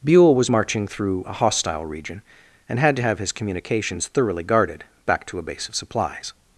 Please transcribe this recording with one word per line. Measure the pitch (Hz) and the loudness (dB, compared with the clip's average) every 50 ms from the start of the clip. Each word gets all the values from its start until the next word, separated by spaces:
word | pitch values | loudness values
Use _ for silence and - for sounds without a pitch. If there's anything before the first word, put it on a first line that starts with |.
| - | 4
Buell | 143 165 180 175 165 139 | 6 8 8 8 8 8
was | 123 123 | 6 4
marching | 123 120 110 101 - - 110 104 | 4 4 2 2 0 -2 -4 -4
through | 95 - - 107 98 95 92 95 | -4 -4 -4 -2 -2 -2 -2 -4
a | - - | -8 -2
hostile | - 117 110 - - - 87 82 78 80 | 0 0 2 2 0 -4 -4 -6 -6 -6
region | 78 78 80 78 - 85 101 _ _ - - _ _ _ _ _ - | -8 -10 -10 -10 -12 -14 -14 _ _ -20 -20 _ _ _ _ _ -6
and | 113 123 | -2 0
had | 151 151 143 | 2 2 2
to | 127 | 0
have | 120 117 104 | -2 -2 -2
his | - 101 90 | -2 -4 -6
communications | - - 110 101 92 87 - - 117 110 104 - - 87 - | -6 -6 -6 -6 -6 -6 -4 -2 -4 -2 -2 -4 -6 -8 -8
thoroughly | - - 143 127 104 90 87 82 | -2 0 0 0 0 0 -4 -2
guarded | 90 113 113 101 82 80 80 - _ _ _ _ | 2 2 2 2 2 -2 -16 -18 _ _ _ _
back | - 87 - - | 0 0 0 -2
to | - - | -8 -10
a | 90 | -8
base | 82 78 76 - - | -8 -8 -10 -10 -10
of | - - | -8 -8
supplies. | - - _ - 117 95 73 - - - - - _ _ _ _ | -8 -10 _ -4 -4 -4 -2 -6 -10 -14 -16 -16 _ _ _ _